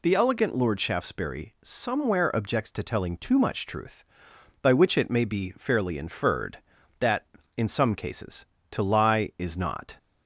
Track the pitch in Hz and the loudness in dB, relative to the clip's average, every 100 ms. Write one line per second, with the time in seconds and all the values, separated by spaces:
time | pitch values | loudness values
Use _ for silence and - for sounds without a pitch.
0 | 175 185 247 240 208 127 120 101 - 90 | 4 4 4 2 0 2 0 0 0 -2
1 | - - 80 67 76 _ - - - 269 | -4 -6 -6 -6 -12 _ -8 -6 -2 -2
2 | 277 190 170 - 104 113 - - - 110 | 0 2 2 0 -2 -4 -4 -8 -2 -2
3 | 90 87 - 269 247 - - 71 - - | -2 -4 2 2 2 -2 -8 -10 -10 -18
4 | _ _ - - - _ 135 127 180 - | _ _ -20 -20 -20 _ 4 6 6 4
5 | 117 120 113 104 92 - - 117 92 76 | 2 0 0 -2 -6 -8 0 0 0 -4
6 | 80 - 135 69 50 - _ _ _ _ | -8 -2 0 0 -6 -12 _ _ _ _
7 | 120 104 _ - _ - 110 - 127 101 | 0 0 _ -20 _ -4 -2 2 0 0
8 | - - - - - _ _ - 98 107 | -6 -8 -10 -14 -14 _ _ -4 2 4
9 | 110 110 104 - 87 85 85 50 - - | 4 2 -2 -4 -6 -4 -4 -6 -12 -20
10 | _ _ | _ _